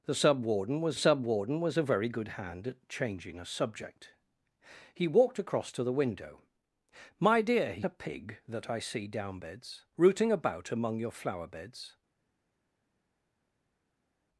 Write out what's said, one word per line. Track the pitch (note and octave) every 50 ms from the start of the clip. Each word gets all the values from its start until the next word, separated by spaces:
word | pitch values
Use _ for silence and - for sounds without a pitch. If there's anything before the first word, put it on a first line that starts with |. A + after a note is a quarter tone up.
| _
The | - C#3
Sub | - - D3+ C#3+ C3 A2+
Warden | A2+ A2 G2 F#2+ G#2 C#3 D#3
was | E3 E3 C3
Sub | - - E3 D3+ C#3 B2
Warden | A2+ A2+ G#2 G2 A2+ D3 D#3+
was | E3+ E3 -
a | E3 D3+
very | C3 B2 G2 G#2+
good | A#2+ A#2 A#2 G#2+ G#2
hand | - - G2+ F2 F2 F2+ G2
at | B2 B2+ _ _
changing | _ - - C#3 A2+ G2 E2+ E2+ F#2 E2
a | F2 F2
subject. | - - - C#3+ A#2 G#2 - - - _ _ - - _ _ _ _ _ _ _ _ _ _ _ - - - - - _
He | - F3 E3
walked | D3 A3 B3+ A#3+ -
across | - F3+ - - A#2 - - -
to | - B2
the | B2 B2
window. | C#3+ C#3+ B2 G2 E2+ D#2 D2+ D2+ - _ _ _ _ _ _ _ _ _ _ _ - - - _ _
"My | E3 G#3 A3+ A#3
dear," | G#3+ G#3+ A#3+ A3 D#3+ A2+ F2+
he | F#2+ D3
a | - -
pig | _ - E3 C#3+ C3+ - G#2+ G#2 - _ -
that | A2 A2 - -
I | A#2 A2+
see | - - - A#2 G2+
down | G#2 G#2 A2 G2 G2 F#2+
beds, | F#2 E2 D#2+ F#2 A#2 - - - - _ _ _
rooting | - E3 F#3+ G3 - A3 A3+
about | G#3+ E3+ - A#2 F2 E2+ - -
among | B2 A2+ A#2 A2+ A2 A2
your | A#2 A2+
flower | - - - B2+ G2+ E2+ E2 D2+
beds?" | E2 E2 F2 A#2 - - - - - _ _ _ _ _ _ _ _ _ _ _ _ _ _ _ _ _ _ _ _ _ _ _ _ _ _ _ _ _ _ _ _ _ _ _ _ _ _ _ _ _ _ _ _ _ _ _ _